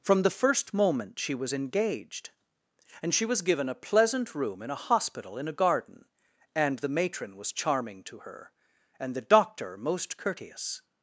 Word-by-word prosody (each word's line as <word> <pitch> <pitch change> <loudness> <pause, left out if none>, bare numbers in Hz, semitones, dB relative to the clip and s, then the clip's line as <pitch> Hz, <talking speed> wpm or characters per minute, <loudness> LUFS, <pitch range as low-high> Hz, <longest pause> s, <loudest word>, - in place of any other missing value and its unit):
From 195 -1 +4
the 195 - +6
first 260 +2 +2
moment 200 -3 +1
she 145 - -1
was 130 +1 -3
engaged. 170 - -3 0.7
And 170 +1 -2
she 225 - +5
was 240 -2 +1
given 170 -7 +1
a 130 - -5
pleasant 225 +1 +2
room 135 -10 -4
in - - -9
a - - -3
hospital - - -1
in 140 +4 -6
a 160 - -4
garden, 180 +2 +1 0.5
and 145 -4 +2
the 145 - -3
matron 160 - -2
was 100 - -4
charming 115 -10 -2
to - - -13
her, - - -16 0.5
and 130 -1 -5
the 130 - -5
doctor 215 +3 +4
most 175 +4 -3
courteous. - - -6
165 Hz, 175 wpm, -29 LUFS, 135-205 Hz, 0.7 s, the